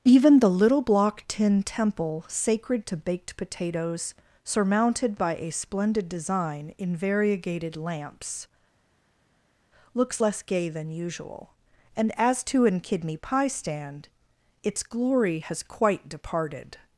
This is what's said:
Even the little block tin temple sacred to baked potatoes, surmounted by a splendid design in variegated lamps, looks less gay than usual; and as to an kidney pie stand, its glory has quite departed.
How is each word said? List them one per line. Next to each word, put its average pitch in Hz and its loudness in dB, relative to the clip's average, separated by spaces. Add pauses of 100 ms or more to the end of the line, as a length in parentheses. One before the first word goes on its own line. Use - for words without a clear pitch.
Even 269 10
the 233 6
little 220 4
block 208 2
tin 202 2
temple 170 -2
sacred 226 -2
to 175 -6
baked 180 -8
potatoes, 170 -6 (280)
surmounted 214 0
by 170 -2
a 165 -8
splendid 202 -2
design 160 -4
in 175 -2
variegated 185 -2
lamps, 156 -10 (1500)
looks 247 0
less 214 0
gay 175 -2
than 156 -8
usual; - -10 (420)
and 220 0
as 254 2
to 254 4
an 185 4
kidney 160 -4
pie 269 -2
stand, 147 -8 (520)
its - -4
glory 233 0
has 156 -8
quite - -2
departed. 147 -8 (180)